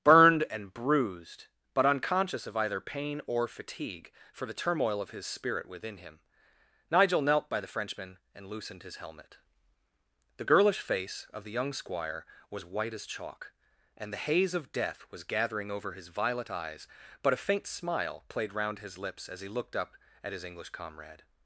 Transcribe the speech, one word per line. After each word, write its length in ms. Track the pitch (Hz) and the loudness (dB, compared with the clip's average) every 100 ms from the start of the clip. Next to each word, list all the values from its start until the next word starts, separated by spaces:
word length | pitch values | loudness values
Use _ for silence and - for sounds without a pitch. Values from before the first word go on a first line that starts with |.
Burned 420 | 147 165 165 160 151 | 12 12 12 8 0
and 240 | 110 101 | -4 -8
bruised, 720 | 120 123 147 110 90 85 - - _ _ | -4 2 4 4 -2 -12 -18 -20 _ _
but 100 | - | 4
unconscious 640 | 135 139 - 185 190 127 113 | 4 4 2 2 2 -2 -4
of 100 | 107 | 0
either 240 | 107 98 | 0 -2
pain 400 | - 147 147 147 - | -6 -6 -6 -6 -2
or 200 | 120 120 | 0 0
fatigue 640 | - - - 139 85 - - - | -2 -12 -8 -8 -8 -16 -20 -20
for 140 | - 120 | -8 -8
the 60 | |
turmoil 460 | - 175 165 117 104 | -4 -2 2 2 0
of 120 | 98 | -4
his 160 | 107 - | -6 -8
spirit 400 | - 127 98 - | -6 -4 -4 -6
within 300 | 90 110 98 | -10 -10 -12
him, 240 | 87 78 _ _ _ _ _ _ _ | -16 -18 _ _ _ _ _ _ _
Nigel 320 | 170 196 170 | 4 6 4
knelt 280 | 139 151 - | 4 2 2
by 120 | 107 | -4
the 60 | 95 | -2
Frenchman 500 | 113 101 - 95 92 _ | -6 -6 -8 -10 -14 _
and 160 | - 98 | -16 -10
loosened 320 | 107 - 95 | -8 -8 -12
his 140 | 92 | -12
helmet. 420 | - 82 78 - - _ _ _ _ _ _ _ _ _ - | -12 -12 -14 -18 -20 _ _ _ _ _ _ _ _ _ -10
The 80 | |
girlish 340 | 113 147 208 - | 4 6 6 2
face 480 | - 101 92 - - | -2 -2 -2 -10 -10
of 120 | 110 | -12
the 80 | 104 | -6
young 200 | 113 139 | -4 -4
Squire 540 | 135 - 90 80 80 - - _ | -6 -6 -4 -4 -6 -10 -20 _
was 160 | 101 | -10
white 300 | 87 98 113 | -6 -4 -4
as 100 | 110 | -6
chalk, 480 | - - 85 - - _ _ _ _ | -10 -8 -10 -10 -18 _ _ _ _
and 160 | - 104 | -12 -8
the 140 | 101 | -6
haze 300 | - 165 190 | 0 2 2
of 160 | 175 131 | -2 -4
death 340 | 123 95 - - | -4 -4 -4 -14
was 120 | 92 | -14
gathering 460 | - 107 113 107 101 | -4 -2 0 -2 -4
over 220 | 101 98 | -6 -6
his 160 | 92 87 | -10 -8
violet 420 | 87 113 123 117 | -2 -2 -2 -4
eyes, 380 | 92 80 78 - - - - | -6 -6 -10 -16 -20 -20 0
but 120 | 143 | 2
a 140 | 131 - | 2 2
faint 200 | 202 - | 0 0
smile 560 | - 175 156 82 78 _ | -6 -2 -2 -2 -6 _
played 260 | 123 107 | -4 -2
round 260 | 101 107 104 | -2 -2 -4
his 180 | 104 92 | -10 -8
lips 320 | 95 - - | -8 -8 -12
as 120 | 92 | -10
he 60 | 98 | -4
looked 280 | 117 120 | -4 -2
up 220 | 104 92 - _ - | -4 -4 -8 _ -10
at 100 | 98 | -8
his 100 | 95 | -6
English 260 | 87 87 85 | -8 -10 -12
comrade. 520 | - 82 78 78 78 _ _ | -10 -10 -12 -16 -18 _ _